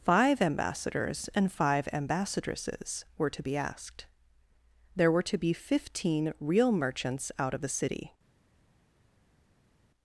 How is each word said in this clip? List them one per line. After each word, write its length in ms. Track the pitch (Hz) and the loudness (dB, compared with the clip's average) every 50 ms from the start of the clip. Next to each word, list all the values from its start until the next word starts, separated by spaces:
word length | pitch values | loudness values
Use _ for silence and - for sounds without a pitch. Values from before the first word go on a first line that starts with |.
| - | 4
Five 380 | - 175 196 247 277 285 247 | 6 6 6 6 6 6 4
ambassadors 880 | 196 160 147 - - 90 - - - - - - - - - - - - - | 2 2 2 0 -2 -2 -4 -4 -6 -2 -2 0 -2 -2 -2 -6 -8 -2 0
and 160 | 202 196 185 | 2 2 2
five 360 | - - 165 143 143 143 143 - - | 2 0 2 2 2 2 0 -2 -4
ambassadresses 1120 | 151 143 139 151 180 202 - - - - - - - - - - - - - - - - - - - | -4 -2 -2 -2 -2 -2 -2 -4 -4 -4 -4 -6 -4 -6 -8 -8 -8 -10 -10 -10 -10 -10 -14 -4 -2
were 100 | 160 143 | -2 -2
to 140 | - - 139 | -2 -4 -6
be 120 | 135 139 | -4 -4
asked. 520 | 143 139 143 - - - - - - - - _ _ _ _ _ _ _ _ _ _ _ _ _ _ - _ - | -4 -4 -6 -8 -10 -16 -16 -16 -18 -20 -20 _ _ _ _ _ _ _ _ _ _ _ _ _ _ -20 _ 0
There 160 | 180 170 165 | 2 4 4
were 100 | 160 175 | 4 4
to 160 | 180 - - | 2 0 -2
be 160 | 170 - 165 170 | 0 0 -2 -2
fifteen 800 | - - - 277 294 - - - - - 175 156 151 156 156 - - | -2 -2 0 0 0 0 -4 -10 -2 0 0 2 2 0 0 -2 -4
real 320 | 151 147 175 214 247 254 | -2 2 4 4 6 6
merchants 600 | 220 180 139 131 131 - - 131 127 139 - - - | 4 2 0 -2 -2 -4 -4 -4 -4 -4 -6 -8 -4
out 160 | - 139 131 135 | -2 -2 -2 -2
of 80 | - | -4
the 80 | - | -4
city. 460 | - - - 147 135 - - - - _ _ _ _ _ _ _ _ _ _ _ _ _ _ _ _ _ _ _ _ _ _ _ _ _ _ _ _ _ _ _ _ _ _ _ _ _ _ | -4 -2 -2 -2 -2 -4 -6 -8 -12 _ _ _ _ _ _ _ _ _ _ _ _ _ _ _ _ _ _ _ _ _ _ _ _ _ _ _ _ _ _ _ _ _ _ _ _ _ _